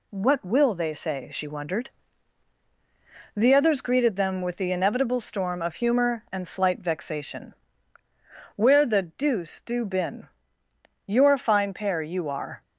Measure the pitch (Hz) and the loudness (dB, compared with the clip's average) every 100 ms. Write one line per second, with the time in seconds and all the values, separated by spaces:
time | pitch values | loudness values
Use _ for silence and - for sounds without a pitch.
0 | _ 196 208 285 180 247 277 170 160 151 | _ -2 0 0 2 2 2 2 -4 -2
1 | 170 139 123 - 151 147 147 196 254 _ | -4 -4 -6 -8 -8 -8 -4 -6 -6 _
2 | _ _ _ _ _ _ _ _ _ _ | _ _ _ _ _ _ _ _ _ _
3 | _ - - 208 240 277 302 285 - 254 | _ -20 -10 2 6 6 4 0 2 2
4 | 240 190 190 185 180 175 180 180 190 233 | 2 2 -2 0 -4 -2 -2 2 0 0
5 | 240 247 - 202 180 180 170 - 240 240 | -2 -2 -4 -4 -4 -2 -4 -2 0 2
6 | 240 233 _ 190 180 - 185 180 175 160 | 0 -2 _ -8 -8 0 0 0 -4 -4
7 | - 151 - - - _ _ _ _ _ | -4 -6 -6 -12 -14 _ _ _ _ _
8 | _ _ _ - - - 226 285 277 214 | _ _ _ -20 -16 0 4 6 4 2
9 | 170 - 294 226 165 - - 240 214 190 | 0 -2 0 0 -4 -10 -4 -4 -2 -2
10 | 156 143 - _ _ _ _ _ _ _ | -2 -6 -18 _ _ _ _ _ _ _
11 | - 220 285 277 - 208 202 190 208 170 | -2 4 4 4 2 2 2 -2 -2 -2
12 | 156 180 156 139 143 151 _ | -2 -4 -4 -4 -6 -12 _